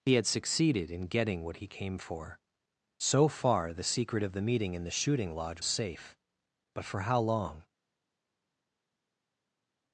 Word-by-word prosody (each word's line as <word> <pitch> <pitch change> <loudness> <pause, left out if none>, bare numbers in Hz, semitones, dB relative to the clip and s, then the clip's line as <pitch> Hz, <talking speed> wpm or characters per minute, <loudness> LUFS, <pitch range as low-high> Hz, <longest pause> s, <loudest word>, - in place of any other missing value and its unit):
He 130 - +6
had 120 -4 +5
succeeded 115 - +3
in 85 +1 -8
getting 100 -2 -1
what 85 0 -8
he 100 - -11
came 95 -1 -7
for. 80 -2 -10 0.6
So 145 +4 +6
far, 115 - +1
the 90 +2 -9
secret 115 0 0
of 100 -2 -2
the 100 0 -4
meeting 110 -5 0
in 85 0 -7
the 85 - -8
shooting 115 - +1
lodge 80 +1 -6
safe. - - -2 0.6
But - - -7
for 100 - -5
how 120 +4 +2
long? 100 -9 -2
100 Hz, 150 wpm, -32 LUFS, 85-115 Hz, 0.6 s, He